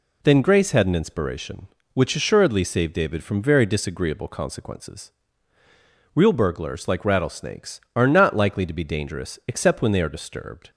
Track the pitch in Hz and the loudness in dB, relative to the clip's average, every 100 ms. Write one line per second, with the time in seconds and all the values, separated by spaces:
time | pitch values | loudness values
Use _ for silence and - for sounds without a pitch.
0 | _ _ 147 139 131 202 190 123 92 87 | _ _ 4 4 6 4 4 2 2 0
1 | 78 - 69 64 - 92 92 _ _ - | -2 -6 -6 -6 -12 -14 -18 _ _ 0
2 | 131 151 - 214 180 101 87 98 82 85 | 0 0 2 4 4 2 -2 -2 -2 -2
3 | 80 80 - 104 123 147 104 104 - 85 | -4 -6 -4 -4 2 2 4 0 -4 -4
4 | 85 73 80 - 69 - - - - - | -4 -4 -10 -8 -8 -10 -14 -14 -14 -18
5 | - _ _ _ _ _ _ _ _ _ | -20 _ _ _ _ _ _ _ _ _
6 | _ - 220 170 95 85 76 65 - 92 | _ 2 4 4 0 0 -8 -8 -4 -2
7 | 104 95 76 - 62 50 - - _ 120 | 0 0 0 -8 -14 -14 -16 -18 _ 0
8 | 127 170 196 104 104 - 87 82 76 76 | 4 6 4 2 0 0 -4 -4 -6 -6
9 | 71 71 69 - - - 180 165 117 98 | -6 -10 -12 -12 -10 -2 0 0 0 0
10 | 78 - - - - 55 - | -2 -6 -12 -14 -14 -18 -20